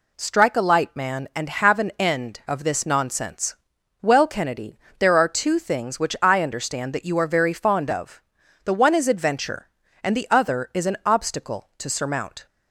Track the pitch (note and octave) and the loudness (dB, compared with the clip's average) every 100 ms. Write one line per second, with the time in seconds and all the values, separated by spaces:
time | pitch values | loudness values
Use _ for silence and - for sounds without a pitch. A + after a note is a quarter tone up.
0 | _ - - G#3 A3 A#3+ F#3 E3+ D3+ C#3 | _ -12 -2 4 4 4 4 2 2 -6
1 | C3 C3+ C#3 - D3+ - G#3 G#3 G#3 - | -6 -8 -8 -8 -6 2 2 4 -2 -2
2 | F#3 C#3 A#2+ G#2 - C#3+ D3+ C#3+ D#3+ C#3 | -2 0 -6 -12 -8 -4 -2 -2 0 -2
3 | C3 - A2 - - - _ _ _ _ | -2 -6 -8 -8 -8 -8 _ _ _ _
4 | G3 B3+ D#4 G#3+ D3 A#2 G#2+ _ _ _ | 4 4 4 -2 -6 -6 -12 _ _ _
5 | F#3 E3+ E3 - D4+ E4 - C#3+ A#2+ - | 4 6 4 0 -2 -2 -2 -4 -4 -4
6 | D#3 - F#3 F#3+ D3+ A#2+ - B2+ B2+ C#3+ | -4 2 2 4 0 -4 -6 -6 -6 -6
7 | F3 E3+ E3 E3 E3 E3+ A3 G3 C#3 F#2+ | -2 -2 0 2 0 0 0 0 -2 -6
8 | - - _ _ _ _ - F#3+ C4+ E4 | -8 -18 _ _ _ _ -4 2 4 4
9 | B3+ G3+ D#3 C#3 - - _ _ _ _ | 0 0 -2 -4 -8 -10 _ _ _ _
10 | - G#3+ - B3 G3+ B2+ B2+ F#3 F3+ - | -4 -2 2 2 2 -4 -4 -4 -2 -2
11 | G3+ A3 - C#3+ - G#2 _ _ C#3 - | 0 0 0 -8 -8 -10 _ _ -8 -6
12 | C#3 C#3+ G#2 - - _ _ | -4 -4 -6 -14 -20 _ _